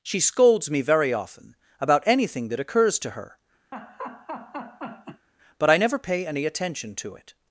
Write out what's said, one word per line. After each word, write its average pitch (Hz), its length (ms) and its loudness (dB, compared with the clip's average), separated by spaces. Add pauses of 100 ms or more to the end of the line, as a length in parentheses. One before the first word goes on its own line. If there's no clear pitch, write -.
She - 160 -4
scolds 226 520 4
me 147 100 0
very 147 320 2
often, 110 420 -8 (240)
about 147 260 2
anything 208 420 0
that 117 120 -4
occurs 220 400 2
to 113 120 -8
her, - 260 -14 (2250)
but 151 100 4
I 160 80 6
never 240 220 0
pay 180 260 -4
any 147 200 -4
attention 147 500 -6
to 98 200 -10
it. - 200 -20 (160)